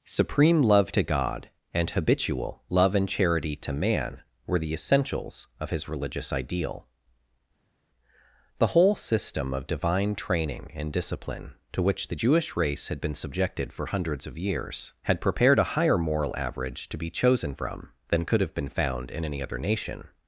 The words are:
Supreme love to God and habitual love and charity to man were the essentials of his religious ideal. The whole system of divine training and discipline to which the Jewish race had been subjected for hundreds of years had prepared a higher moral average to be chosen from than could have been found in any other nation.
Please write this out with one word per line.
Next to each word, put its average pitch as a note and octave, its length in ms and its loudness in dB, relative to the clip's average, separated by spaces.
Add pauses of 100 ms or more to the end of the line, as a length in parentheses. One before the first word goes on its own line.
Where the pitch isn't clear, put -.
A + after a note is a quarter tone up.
Supreme D3+ 580 4
love G2+ 300 4
to F#2+ 100 2
God C2 460 -2 (240)
and E2+ 180 0
habitual D2+ 760 -2
love F#2 260 4
and G2 120 2
charity E2 500 0
to - 140 -4
man C#2+ 500 -2 (260)
were G#2+ 120 0
the D#2 140 -2
essentials - 720 0 (120)
of D2+ 100 -6
his D#2+ 180 -2
religious C#2+ 460 -4
ideal. C2+ 540 -4 (1700)
The A2+ 100 4
whole F#3+ 280 6
system C2+ 580 0
of C2+ 140 -4
divine F#2 480 0
training D#2+ 580 -4
and D2+ 200 -6
discipline A#1+ 600 -2 (180)
to F2+ 80 -2
which F#2+ 260 0
the - 80 -6
Jewish C#3 420 0
race D2 340 0
had D2 120 -4
been D2+ 140 -2
subjected D#2 580 -2
for D2+ 140 -6
hundreds E2 400 -4
of C2 100 -10
years E2 560 -4 (100)
had F#2 200 0
prepared A#2+ 360 4
a F#2 140 0
higher D3+ 260 2
moral D#2 380 0
average C2 540 -4
to E2 60 -6
be E2 140 -4
chosen B2 440 2
from - 400 -8 (160)
than E2 180 2
could A2 140 2
have F#2 140 0
been C#2+ 140 -2
found B1+ 440 -2
in E2 120 -4
any D2 180 -4
other B1 160 -6
nation. C2 500 -4 (200)